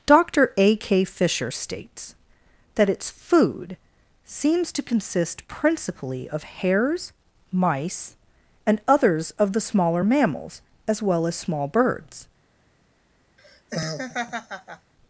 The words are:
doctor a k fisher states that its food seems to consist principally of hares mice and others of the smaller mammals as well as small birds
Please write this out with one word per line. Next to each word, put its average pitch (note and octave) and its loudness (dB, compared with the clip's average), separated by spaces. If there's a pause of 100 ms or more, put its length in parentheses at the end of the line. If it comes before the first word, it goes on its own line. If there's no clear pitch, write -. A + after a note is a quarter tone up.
doctor - 4
a G#3 4
k F#3+ 0
fisher D#3+ -2
states - -12 (640)
that G3+ 4
its - -4
food F#3 0 (500)
seems E4 -2
to - -6
consist - -4
principally C3 -4
of D3+ -6
hares A3+ -2 (380)
mice F3 -2 (520)
and A3 2
others G3+ 4
of G3+ 2
the G#3+ 0
smaller F3 0
mammals A3 0 (260)
as G#3+ -2
well F3 0
as E3+ -4
small D3 -4
birds - -2 (2750)